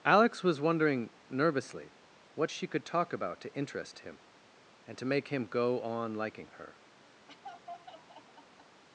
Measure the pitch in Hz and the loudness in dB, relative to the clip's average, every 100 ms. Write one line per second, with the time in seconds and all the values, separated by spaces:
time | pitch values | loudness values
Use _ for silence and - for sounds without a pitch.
0 | 143 185 233 - 185 143 156 165 156 131 | 8 8 8 4 2 4 2 4 4 2
1 | 110 - - 131 165 135 - 82 73 - | -2 -10 -6 2 2 2 -4 -14 -14 -20
2 | - - - - 160 - 185 151 - 170 | -20 -20 -16 -4 -4 -2 -4 -6 -2 -2
3 | 165 113 98 - 113 135 139 95 80 - | -2 -4 -6 -6 -10 -6 -6 -6 -10 -14
4 | 87 73 - - - - - - - 110 | -16 -18 -20 -20 -20 -20 -20 -20 -16 -6
5 | 127 139 - 143 110 123 120 123 113 117 | 0 0 0 -4 -2 0 2 0 -2 -4
6 | 113 107 107 - - - 80 - - - | -4 -4 -6 -8 -16 -16 -18 -18 -20 -20
7 | - - - - 807 679 - 698 698 640 | -20 -20 -20 -18 -16 -16 -16 -16 -16 -20
8 | - - - 311 - - - - - | -20 -20 -20 -20 -20 -20 -20 -20 -20